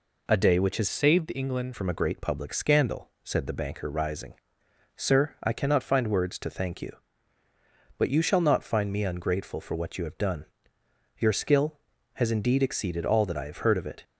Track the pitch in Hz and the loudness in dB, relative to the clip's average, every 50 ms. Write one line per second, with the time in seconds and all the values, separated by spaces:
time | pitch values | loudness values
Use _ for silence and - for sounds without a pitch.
0 | _ _ _ _ _ - 117 98 101 95 90 90 95 95 - - 104 - - - | _ _ _ _ _ 0 2 4 6 6 6 6 4 2 0 0 -4 -4 -2 2
1 | - 151 160 185 160 - - 143 131 135 127 127 123 127 123 - 95 92 85 - | 2 4 4 4 0 -2 -6 -4 -4 -2 -2 -4 -4 -6 -6 -4 -2 -2 0 0
2 | 85 78 - - - - 76 71 73 - - - - - 147 151 139 95 67 - | 0 -2 0 -2 -4 -4 -4 -4 -6 -6 -8 -4 0 2 4 4 4 2 -2 -6
3 | - _ _ _ _ - - 85 69 67 71 76 73 71 71 - - 73 71 78 | -10 _ _ _ _ -2 -2 -2 -2 -2 -4 -4 -6 -6 -6 -6 -8 -4 -2 -2
4 | 78 76 76 - - 62 - _ _ _ _ _ _ _ _ _ _ _ _ - | -2 -2 -4 -6 -10 -16 -18 _ _ _ _ _ _ _ _ _ _ _ _ -10
5 | - - 135 135 147 156 - _ - - 113 - - 139 147 131 - - 147 131 | 0 2 2 2 2 0 -6 _ -4 -4 -2 -2 0 0 0 0 2 0 0 0
6 | 120 107 107 95 90 90 - - - 82 - - 95 90 85 - - - - _ | 2 2 2 2 0 0 -4 -8 -8 -8 -4 -4 -4 -4 -4 -6 -8 -10 -10 _
7 | _ _ _ _ _ _ _ _ _ _ _ _ _ _ _ _ _ _ - _ | _ _ _ _ _ _ _ _ _ _ _ _ _ _ _ _ _ _ -2 _
8 | - 135 131 156 160 - - 180 170 151 135 - - - - 107 104 101 98 104 | 0 2 2 0 2 2 2 2 4 4 2 2 0 0 0 0 0 0 -2 -2
9 | 104 95 87 87 85 90 90 95 - - - 80 - - 82 82 85 80 - - | -2 -2 -2 -2 0 0 0 0 -2 -6 -8 -8 -4 -4 -4 -4 -4 -6 -4 -6
10 | 85 78 - _ 104 98 90 76 76 _ _ _ _ _ _ _ _ _ _ _ | -6 -6 -4 _ -2 -2 -2 -4 -8 _ _ _ _ _ _ _ _ _ _ _
11 | _ _ _ _ 117 110 104 - - - 147 139 143 156 - _ _ _ _ _ | _ _ _ _ 0 2 2 0 2 2 4 4 4 -2 -6 _ _ _ _ _
12 | _ _ _ - 120 113 113 107 104 123 127 135 135 127 - - - 90 82 85 | _ _ _ -2 0 0 0 0 2 2 2 2 2 0 0 -4 -4 -2 -2 -2
13 | 82 60 107 110 107 95 82 73 69 76 - - - 117 107 92 - 76 - - | 0 2 2 2 2 0 -2 -4 -4 -6 -10 0 2 2 2 2 -2 -8 -12 -12
14 | - _ _ | -18 _ _